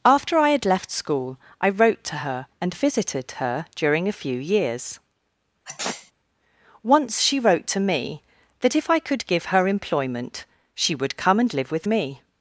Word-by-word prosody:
After 280 +6 +5
I 300 -1 +5
had 285 -6 +2
left 185 -1 +1
school 130 -3 -3 0.2
I 190 - +3
wrote 220 +2 +3
to 150 - -5
her 135 -2 -6
and 180 +1 -3
visited 195 - -2
her 130 +5 -4
during 155 +3 +1
a 210 - -4
few 130 -3 -4
years. 140 - -2 1.8
Once 265 -2 +4
she 275 -1 +4
wrote 200 -9 +3
to 195 - 0
me 165 -6 -2 0.4
that 250 +4 +2
if 310 +2 0
I 330 -1 +5
could 275 -5 -4
give 175 -2 0
her 190 0 +3
employment 130 -11 -3 0.3
she 165 - +1
would 135 0 -4
come 190 +4 +3
and 245 -1 +1
live 135 +1 -3
with 160 +5 -3
me. 175 - -2
185 Hz, 170 wpm, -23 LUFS, 140-225 Hz, 1.8 s, After